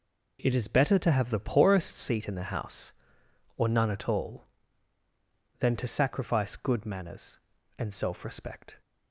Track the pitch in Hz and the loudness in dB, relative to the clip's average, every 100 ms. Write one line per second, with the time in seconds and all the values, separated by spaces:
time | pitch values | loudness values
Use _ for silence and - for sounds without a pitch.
0 | _ _ _ _ 139 127 104 131 147 196 | _ _ _ _ 0 0 2 2 4 4
1 | 175 135 123 107 - 147 180 196 - - | 4 2 2 -2 2 4 6 4 0 0
2 | - 113 - 92 90 90 - - - _ | 0 0 -2 -6 -4 -6 -6 -10 -12 _
3 | _ _ _ _ _ - 113 117 113 101 | _ _ _ _ _ -2 2 4 2 0
4 | - 104 73 123 _ _ _ _ _ _ | 0 -2 -2 -10 _ _ _ _ _ _
5 | _ _ _ _ _ _ 123 117 117 - | _ _ _ _ _ _ 0 0 0 0
6 | 139 - 120 110 101 - - 120 107 95 | 0 -2 -2 -2 -2 -4 -2 -2 -2 -8
7 | 87 87 - - _ _ _ - 110 - | -8 -12 -14 -16 _ _ _ -8 -4 -2
8 | 95 90 110 - - - - - _ _ | -2 -4 -8 -8 -10 -14 -18 -20 _ _
9 | _ | _